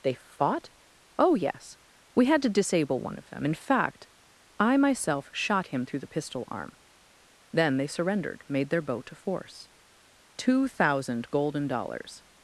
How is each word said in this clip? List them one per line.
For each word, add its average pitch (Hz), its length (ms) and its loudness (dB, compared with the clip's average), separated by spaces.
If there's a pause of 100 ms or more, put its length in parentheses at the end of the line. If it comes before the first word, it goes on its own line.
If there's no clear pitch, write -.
"They 131 140 0
fought?" - 560 -2 (480)
"Oh, 330 160 6
yes, - 420 -4 (380)
we 247 100 6
had 294 160 4
to 269 80 2
disable 170 500 2
one - 200 -8
of - 100 -20
them; - 160 -6
in 151 80 0
fact - 540 -2 (520)
I 233 160 4
myself 262 540 2
shot - 460 -2
him 123 80 0
through 135 160 -6
the - 160 -12
pistol 131 320 -6
arm. 92 300 -10 (760)
Then 156 240 2
they 139 120 0
surrendered, 175 600 -4
made 139 220 -2
their 170 100 0
bow 131 220 -6
to - 140 -18
force. - 520 -8 (680)
Two 262 300 2
thousand 139 600 0
golden 147 380 0
dollars!" - 560 -6 (200)